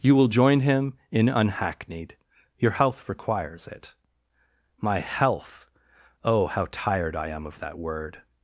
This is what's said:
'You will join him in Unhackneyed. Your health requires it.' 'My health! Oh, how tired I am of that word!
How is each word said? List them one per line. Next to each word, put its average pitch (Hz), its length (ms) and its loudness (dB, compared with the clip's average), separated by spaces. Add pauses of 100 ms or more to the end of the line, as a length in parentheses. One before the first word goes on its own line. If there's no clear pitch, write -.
'You 139 120 6
will 135 120 6
join 127 340 4
him 135 340 0 (160)
in 117 180 4
Unhackneyed. 98 840 -4 (420)
Your 117 140 2
health 131 360 0
requires 87 600 -6
it.' - 260 -18 (840)
'My 101 200 0
health! - 680 -4 (560)
Oh, 110 240 2
how 92 240 -2
tired 87 440 -2
I 78 120 -6
am 78 180 -10
of 76 140 -16
that 78 180 -12
word! 78 460 -10 (220)